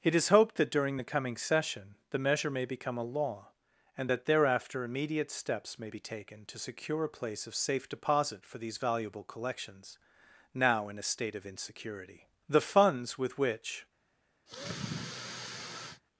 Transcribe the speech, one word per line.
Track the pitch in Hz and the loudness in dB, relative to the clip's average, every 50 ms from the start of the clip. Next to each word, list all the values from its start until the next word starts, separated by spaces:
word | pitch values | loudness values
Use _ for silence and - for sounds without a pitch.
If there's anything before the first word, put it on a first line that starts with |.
| - | 2
It | 170 156 | 4 4
is | 170 - - | 4 6 8
hoped | 196 214 220 220 _ | 8 8 8 8 _
that | - 156 135 | 2 2 4
during | - 147 139 139 139 | 4 2 2 2 -2
the | 131 120 | -4 -6
coming | - - 147 127 123 117 | -2 -2 -2 -2 -2 -6
session | - - - 160 160 151 - - - 95 101 104 _ _ _ | -6 0 2 2 2 2 0 -8 -8 -12 -16 -20 _ _ _
the | - 135 | -4 0
measure | 135 139 147 143 - 151 | 2 2 2 2 0 -2
may | 139 131 127 | -2 -2 -2
become | 123 131 123 - 135 123 | -4 -6 -6 -4 -4 -4
a | 120 117 | -4 -6
law, | 120 127 147 147 131 104 101 98 - _ _ _ _ _ _ _ _ _ | -4 -2 -2 -2 -2 -4 -8 -12 -20 _ _ _ _ _ _ _ _ _
and | - 131 | -6 -2
that | 127 127 123 _ | -2 -2 -2 _
thereafter | - 156 156 151 135 127 123 - - - 131 123 | 4 6 6 6 6 4 2 0 -4 -6 -6 -6
immediate | 117 123 135 151 151 156 151 147 - | -4 -2 -4 -2 -2 -2 -2 -2 -4
steps | - - - - 123 104 - - - - | -6 -8 -4 -2 -4 -4 -4 -10 -12 -10
may | 117 | -10
be | 107 110 104 | -10 -10 -10
taken | - - 120 110 101 - 110 107 107 | -10 -10 -10 -10 -10 -14 -18 -18 -16
to | - - 110 | -14 -12 -10
secure | - - 117 - - - 151 156 160 | -10 -10 -10 -10 -6 -4 -2 -2 -2
a | 151 - | -4 -4
place | - 127 113 107 - - | -6 -6 -4 -4 -6 -8
of | 113 - | -8 -6
safe | - - - 139 131 - | -4 -2 0 -2 -2 -2
deposit | - - - - - 147 147 143 - 113 95 - | -6 -12 -4 2 4 4 4 4 0 -4 -10 -14
for | - - | -14 -10
these | 120 113 113 107 | -8 -8 -6 -6
valuable | - 131 123 117 117 110 104 101 104 92 | -2 0 0 0 0 -2 -4 -6 -10 -12
collections, | - - 117 117 127 123 - - - 98 98 98 - - _ _ _ _ _ _ - - - _ _ _ | -10 -10 -6 -6 -6 -6 -6 -10 -12 -14 -18 -20 -20 -20 _ _ _ _ _ _ -20 -20 -20 _ _ _
now | 127 127 127 117 110 104 104 | 4 4 4 4 4 0 -4
in | 101 104 | -8 -6
a | 101 | -6
state | - - - 123 107 104 | -6 -4 -2 -2 -4 -4
of | 101 95 | -6 -10
insecurity. | 101 95 98 - - - - - 113 107 98 90 92 95 - _ _ _ _ _ - | -10 -10 -10 -12 -12 -12 -12 -10 -8 -8 -8 -12 -14 -18 -20 _ _ _ _ _ 4
The | 143 151 | 4 4
funds | - - - 202 202 196 143 123 123 117 - | 4 8 6 8 8 8 4 2 -6 -8 -4
with | - 131 120 - | -2 -4 -2 0
which | - 139 127 107 113 - - - - - _ _ _ _ _ _ _ _ _ _ _ _ - - 523 554 - - - - - - - - - - - - - - - - - - - - - - - - - - - _ _ _ | 0 0 0 0 -2 -6 -10 -10 -10 -14 _ _ _ _ _ _ _ _ _ _ _ _ -18 -14 -12 -8 -8 -6 -6 -6 -6 -6 -6 -8 -8 -10 -10 -12 -12 -12 -10 -10 -10 -12 -12 -12 -12 -12 -12 -12 -14 -16 -18 _ _ _